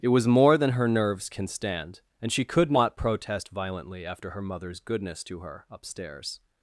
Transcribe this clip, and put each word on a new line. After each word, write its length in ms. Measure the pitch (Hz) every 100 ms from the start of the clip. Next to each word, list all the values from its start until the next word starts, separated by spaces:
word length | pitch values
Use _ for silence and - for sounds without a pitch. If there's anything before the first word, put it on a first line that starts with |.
It 80 | 123
was 180 | 127 120
more 300 | 123 139 156
than 140 | 143
her 160 | 123 120
nerves 420 | 113 104 95 -
can 180 | - 95
stand. 540 | - 107 87 80 - _ _
And 120 | 117
she 120 | -
could 260 | 127 165 165
not 260 | 135 117 -
protest 540 | 117 107 - 104 -
violently 540 | 98 95 92 85 90
after 260 | 85 90 92
her 100 | 98
mother's 400 | 98 90 90 87
goodness 420 | - 113 95 80
to 160 | - 90
her 260 | 85 71 _
upstairs. 680 | - - - 85 71 - - _ _